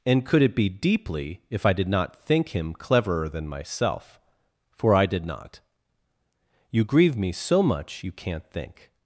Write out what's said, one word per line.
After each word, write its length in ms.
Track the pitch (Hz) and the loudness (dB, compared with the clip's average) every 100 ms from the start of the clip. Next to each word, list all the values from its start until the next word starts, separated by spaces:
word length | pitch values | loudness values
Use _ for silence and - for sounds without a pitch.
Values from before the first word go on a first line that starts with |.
And 200 | - 131 | 2 0
could 160 | 127 160 | 4 4
it 140 | 135 | 4
be 140 | - 101 | 2 -2
deeply 720 | 95 170 214 - 78 71 90 _ | 0 0 0 -2 -8 -8 -12 _
if 160 | 104 | 0
I 80 | 104 | 0
did 140 | 92 92 | 2 0
not 280 | 98 85 | 0 -2
think 340 | - - 160 160 | -8 -2 0 0
him 240 | 95 80 | -4 -6
cleverer 560 | 82 - 123 98 85 78 | -10 2 2 2 -2 -2
than 180 | 80 78 | -6 -8
myself? 720 | 71 - - 113 - - _ _ _ _ _ _ | -10 -12 -4 -2 -4 -12 _ _ _ _ _ _
For 240 | _ 113 | _ 4
I 100 | 98 | 4
did 200 | 95 92 | 4 -2
not. 340 | 82 62 - - _ _ _ _ _ _ _ _ _ _ _ | -6 -10 -14 -20 _ _ _ _ _ _ _ _ _ _ _
You 140 | 113 | -2
grieve 300 | 107 143 175 | 2 4 4
me 160 | 120 95 | 2 -4
so 300 | 85 - 180 | -4 0 2
much 420 | 180 76 - - | 2 0 -6 -10
you 80 | 98 | -12
can't 380 | - 98 80 - | -8 -8 -8 -8
think. 420 | 87 65 - - _ | -10 -10 -16 -20 _